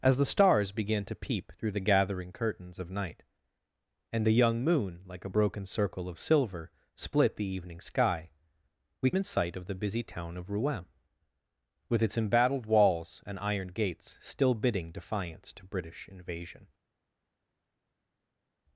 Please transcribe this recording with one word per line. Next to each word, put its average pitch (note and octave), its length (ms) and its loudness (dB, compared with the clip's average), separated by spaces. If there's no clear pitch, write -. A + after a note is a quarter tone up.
As C3 140 6
the C#3 80 4
stars B2+ 460 4
began G#2 340 0
to A2 100 -6
peep - 380 -4
through G#2+ 200 -4
the G2 140 0
gathering F#2+ 440 2
curtains F2+ 480 -6
of F2 100 -6
night, F#2 320 -4
and A2+ 140 2
the A2 140 6
young A#2 240 4
moon G2+ 420 0
like F2+ 180 -12
a G2 60 -6
broken G#2 380 0
circle F#2+ 420 -2
of F2 140 -8
silver G#2 500 0
split - 400 0
the G#2+ 100 -2
evening F2 360 -6
sky, F2+ 500 0
we B2+ 140 4
in F#3+ 80 2
sight F2 320 -2
of F2+ 120 -8
the G2 80 -4
busy G#2 280 -2
town F2 360 -8
of F2+ 100 -10
Rouen, G#2+ 380 -2
with A2+ 100 2
its A2 160 0
embattled A#2+ 480 2
walls G2+ 600 4
and G2 120 -8
iron G2 300 -2
gates F#2 500 -4
still - 360 0
bidding G2 380 -2
defiance F#2 600 -6
to F#2+ 140 -16
British F2 420 -8
invasion. F2 600 -10